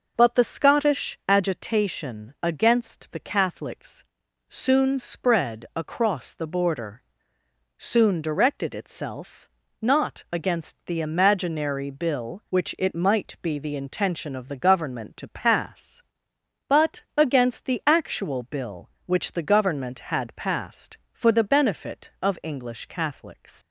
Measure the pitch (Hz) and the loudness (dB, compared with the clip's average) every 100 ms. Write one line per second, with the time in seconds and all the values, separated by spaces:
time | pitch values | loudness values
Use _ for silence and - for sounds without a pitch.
0 | _ - 240 - 233 - 277 294 294 277 | _ 4 4 4 0 4 4 6 2 0
1 | - - - 202 190 185 - 220 208 - | -6 -8 2 2 4 -4 -2 0 0 -4
2 | 139 110 107 _ 170 151 226 240 - - | -8 -8 -12 _ -4 2 4 4 0 -18
3 | - 160 - 202 185 - 139 - - - | -12 -12 -4 0 0 -2 -8 -8 -14 -20
4 | _ _ _ _ _ - - 262 269 269 | _ _ _ _ _ -4 2 4 4 0
5 | - - 247 220 127 113 117 - 156 - | -6 -2 2 2 2 -6 -6 -6 -6 0
6 | 226 143 - - 156 180 175 147 107 107 | 0 0 -8 -8 -4 0 0 -2 -6 -12
7 | _ _ _ _ _ _ _ _ - 240 | _ _ _ _ _ _ _ _ 0 4
8 | 220 175 156 156 254 - 151 104 - - | 4 4 0 2 2 2 -6 -6 -12 -8
9 | 131 110 175 - _ _ _ _ 220 302 | -6 -6 -12 -20 _ _ _ _ 2 2
10 | 180 - - 175 180 170 - - - 170 | 0 -6 -6 -4 -2 -2 -4 -16 -6 -4
11 | 156 165 190 202 175 156 147 139 139 139 | -2 4 4 4 -2 -2 -2 -2 -4 -4
12 | 170 143 117 185 _ 185 - - 185 165 | -2 -2 -6 -10 _ -2 -2 -4 -2 2
13 | 185 214 - - 165 147 147 143 139 - | 2 2 -2 -6 -4 -2 -4 -4 -6 -2
14 | 196 165 147 135 131 135 180 185 151 123 | -2 -2 -6 -8 -8 0 4 4 2 -6
15 | 104 - 127 - - 196 104 - - - | -10 -12 -16 -2 2 2 -2 -12 -20 -20
16 | _ _ _ _ _ _ _ 294 320 - | _ _ _ _ _ _ _ 4 4 -2
17 | _ - 285 262 247 - - 254 - 330 | _ 0 4 4 2 0 -4 0 2 2
18 | - - 180 131 117 143 120 92 - _ | 0 -6 -2 -4 -4 -4 -4 -8 -14 _
19 | - 180 - 175 147 208 196 147 127 127 | -2 0 0 -6 2 4 4 -2 -4 -8
20 | - 151 117 - 196 156 90 - - - | -4 -4 -4 -6 -4 -4 -6 -14 -18 -20
21 | _ _ 233 220 208 285 269 - 123 - | _ _ 2 2 4 4 2 -2 -8 -10
22 | - _ 196 185 - 143 120 113 - - | -16 _ -2 -2 -6 -6 -8 -10 -10 -4
23 | 156 - 101 - - - - | -4 -6 -16 -18 -16 -16 -14